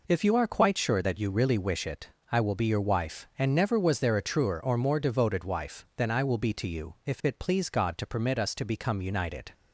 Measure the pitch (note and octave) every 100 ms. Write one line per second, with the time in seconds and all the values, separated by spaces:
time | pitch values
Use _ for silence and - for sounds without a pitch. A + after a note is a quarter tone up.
0 | - E3+ G#3 A#3 A#3 - G3+ F#3+ - G#2
1 | F#2 F2+ G2+ G2 C3 A2 F#2 E2+ - D2
2 | - _ _ A#2+ G#2 G2 A2+ G#2 G2+ F#2+
3 | D#2+ - - - C3+ C#3+ G3 A#3 F3 C3+
4 | B2 G#2+ - D#3+ A2+ E2+ C3 A#2+ C3+ D3+
5 | C#3 A#2 A2+ F#2+ E2+ F2 D2+ - - -
6 | A#2 A#2 C#3 A#2 A2+ - F2+ E2 D2+ -
7 | - C3 - - - F#3+ F3 A#2+ F2+ -
8 | - A#2 A#2 C3 G2+ - G#2+ A2 - G2+
9 | F#2 G2 E2+ C#2+ - - _